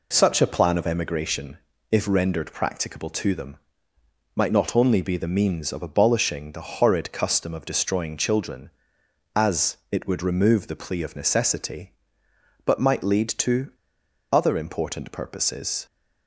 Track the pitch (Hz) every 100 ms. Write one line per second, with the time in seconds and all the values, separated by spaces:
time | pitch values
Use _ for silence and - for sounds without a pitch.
0 | _ - 196 - 139 - 90 87 82 85
1 | 82 80 80 - 71 - _ _ _ 110
2 | 104 98 95 85 76 - - - - 78
3 | 80 - 101 85 69 71 _ _ _ _
4 | _ _ _ - 95 107 - 120 127 104
5 | 90 90 85 92 101 85 78 71 82 101
6 | 113 117 - 73 76 82 - - 120 87
7 | - - 95 - - 82 - - - 92
8 | 82 78 - 110 95 65 76 _ _ _
9 | _ _ _ 107 110 80 - - _ 98
10 | - 87 87 90 104 113 - - - 90
11 | 76 73 73 113 123 - - 78 98 _
12 | _ _ _ _ _ _ - - 135 135
13 | 98 101 110 - - 123 135 _ _ _
14 | _ _ _ 147 160 92 80 - 78 -
15 | - - 69 - - 62 - - - _
16 | _ _